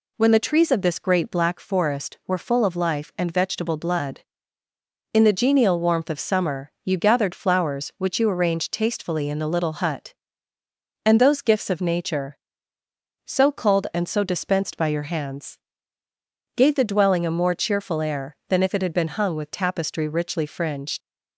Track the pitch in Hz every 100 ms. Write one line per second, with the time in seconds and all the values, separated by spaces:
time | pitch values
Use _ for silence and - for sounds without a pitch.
0 | _ - 226 220 - 302 330 226 175 -
1 | - 180 151 175 170 175 - 185 160 143
2 | - - - 185 - 247 208 175 170 147
3 | 147 - 175 180 185 - 170 160 165 175
4 | 143 139 _ _ _ _ _ _ _ _
5 | _ 220 220 185 254 285 214 175 170 165
6 | 165 151 - 185 175 135 139 _ - 180
7 | 202 233 196 - 190 185 160 139 - _
8 | 185 - 226 180 175 165 - - 220 -
9 | - 156 147 147 156 175 165 156 170 143
10 | - _ _ _ _ _ _ _ _ _
11 | 220 220 262 294 - 214 - 170 175 170
12 | - 147 135 - _ _ _ _ _ _
13 | _ _ - - 277 - 220 196 - 175
14 | 175 208 196 175 - 196 196 - 156 151
15 | 147 165 139 139 - - _ _ _ _
16 | _ _ _ _ _ - 285 294 233 196
17 | 196 180 170 170 180 175 - 202 - 160
18 | 156 143 135 _ _ 185 185 196 180 170
19 | 165 - 202 156 151 - 180 175 160 -
20 | 156 160 170 - 151 - 165 143 139 -
21 | _ _ _